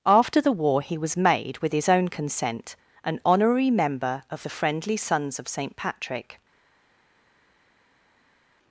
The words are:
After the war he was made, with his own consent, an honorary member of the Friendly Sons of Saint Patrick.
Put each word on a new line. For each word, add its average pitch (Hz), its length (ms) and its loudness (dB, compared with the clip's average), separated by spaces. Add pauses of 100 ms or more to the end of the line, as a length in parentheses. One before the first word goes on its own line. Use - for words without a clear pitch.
After 226 360 6
the 277 100 2
war 151 300 2
he 160 160 -6
was 156 180 -4
made, 156 440 2
with 151 140 -2
his 151 140 0
own 185 200 4
consent, 139 680 -6 (280)
an 160 200 -6
honorary 233 460 4
member 139 600 -2
of 160 140 -12
the 151 60 -8
Friendly 160 460 -2
Sons 147 420 -2
of 131 100 -12
Saint - 280 -8
Patrick. - 640 -8 (2250)